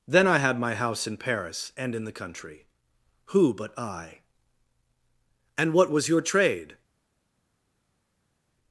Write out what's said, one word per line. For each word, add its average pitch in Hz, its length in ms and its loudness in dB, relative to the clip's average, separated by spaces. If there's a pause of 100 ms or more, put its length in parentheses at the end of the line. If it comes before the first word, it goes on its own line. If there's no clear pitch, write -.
Then 180 200 6
I 170 120 4
had 131 200 2
my 117 160 -2
house 113 320 -4
in 107 100 -8
Paris 98 580 -6
and 127 180 -6
in 113 100 -6
the 110 80 -10
country. 82 540 -14 (600)
Who 170 280 4
but 107 240 -12
I" 87 420 -12 (1400)
"And 156 160 0
what 180 160 6
was 147 180 0
your 165 140 2
trade?" 131 560 0 (1900)